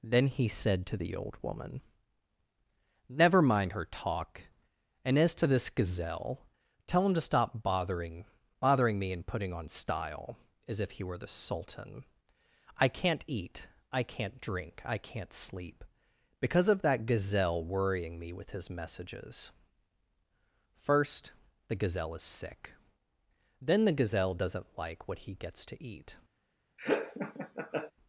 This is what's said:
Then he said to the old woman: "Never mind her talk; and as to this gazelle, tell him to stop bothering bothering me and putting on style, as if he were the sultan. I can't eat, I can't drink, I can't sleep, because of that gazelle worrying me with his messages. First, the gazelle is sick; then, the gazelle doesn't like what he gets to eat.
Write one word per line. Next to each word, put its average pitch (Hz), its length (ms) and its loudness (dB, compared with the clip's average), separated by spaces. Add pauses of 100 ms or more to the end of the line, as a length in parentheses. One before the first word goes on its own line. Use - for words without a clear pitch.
Then 120 240 4
he 131 200 2
said 95 400 2
to - 100 -4
the 90 180 -4
old 90 280 -6
woman: - 380 -6 (1300)
"Never 170 320 8
mind 104 340 6
her 85 120 -4
talk; - 580 -4 (640)
and 131 140 4
as 165 160 6
to - 100 4
this 135 240 4
gazelle, 87 760 -2 (400)
tell 180 180 4
him 196 80 4
to 170 80 2
stop 120 420 0
bothering 90 640 -2 (340)
bothering 127 400 4
me 95 120 -2
and 87 140 -6
putting 101 260 -4
on 85 160 -8
style, 80 680 -6 (300)
as 101 120 -4
if 101 120 -2
he - 120 -10
were 90 140 -6
the - 100 -10
sultan. - 760 -6 (760)
I 135 120 6
can't - 360 0
eat, 104 420 -6 (240)
I 131 120 -2
can't - 360 -8
drink, 90 460 -6
I 117 140 -4
can't - 340 -10
sleep, - 500 -8 (560)
because 180 300 4
of 196 140 4
that 127 240 2
gazelle 95 560 2
worrying 90 560 -2
me 85 120 -8
with 87 200 -12
his 92 180 -8
messages. - 800 -8 (1300)
First, - 560 2 (380)
the 113 60 0
gazelle 85 400 -2
is 80 80 -8
sick; - 500 -6 (880)
then, 175 220 4
the 196 100 6
gazelle 104 420 2
doesn't 92 440 -4
like 82 300 -8
what 92 100 -6
he - 160 -10
gets - 300 -8
to - 180 -12
eat. 104 360 -14 (1900)